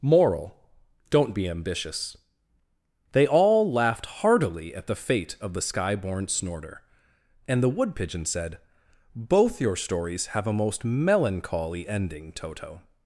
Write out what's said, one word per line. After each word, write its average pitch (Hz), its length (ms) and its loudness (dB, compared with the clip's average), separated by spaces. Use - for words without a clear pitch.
Moral: 135 560 4
don't 143 260 4
be 95 120 0
ambitious. 82 680 -6
They 139 160 6
all 196 440 6
laughed 117 340 2
heartily 95 680 0
at - 140 -10
the 107 80 -2
fate 98 440 -2
of 95 140 -8
the 90 80 -4
Sky 98 340 -2
born 95 320 -6
Snorter; 82 560 -6
and 127 140 2
the 127 80 4
wood 202 260 -2
pigeon 85 300 -6
said, 82 340 -6
"Both 190 460 2
your 104 140 2
stories 87 520 -4
have 104 200 -2
a 110 60 0
most 107 320 0
melancholy 98 1000 0
ending, 82 440 -4
Toto. 80 500 -12